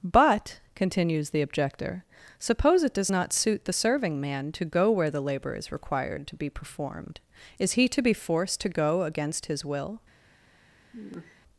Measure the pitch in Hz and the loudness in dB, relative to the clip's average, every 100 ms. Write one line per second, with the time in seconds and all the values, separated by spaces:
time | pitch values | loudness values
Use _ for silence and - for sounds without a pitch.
0 | 180 220 294 208 - - - - 190 190 | 6 6 8 4 -2 -18 -20 -2 0 2
1 | 170 156 147 151 143 - 139 - - 185 | 2 0 0 -2 0 0 -2 -2 -8 -8
2 | _ - - - - 226 294 359 294 - | _ -20 -20 -10 -2 4 6 6 4 0
3 | 196 190 180 - 220 214 - 175 220 269 | 0 0 0 0 0 0 -2 0 0 2
4 | 175 143 143 139 143 - 165 170 202 208 | 0 -2 -2 -4 -6 -6 -2 4 4 4
5 | 156 143 139 139 135 110 - - - 135 | 2 0 -2 -4 -4 -8 -8 -12 -4 -4
6 | 131 147 143 156 147 - 143 - 143 80 | -2 -6 -10 -8 -8 -6 -12 -8 -8 -8
7 | - - _ - - - 196 - 254 - | -12 -16 _ -20 -20 -4 0 2 2 4
8 | 240 208 - 165 190 - 202 165 151 175 | 2 0 0 -2 0 -4 -4 0 2 2
9 | 160 156 151 160 - 147 143 143 147 220 | 0 -2 -4 -6 -6 -6 -4 -6 -6 -10
10 | _ _ _ _ _ _ _ _ _ 233 | _ _ _ _ _ _ _ _ _ -16
11 | 202 180 156 _ _ | -14 -14 -18 _ _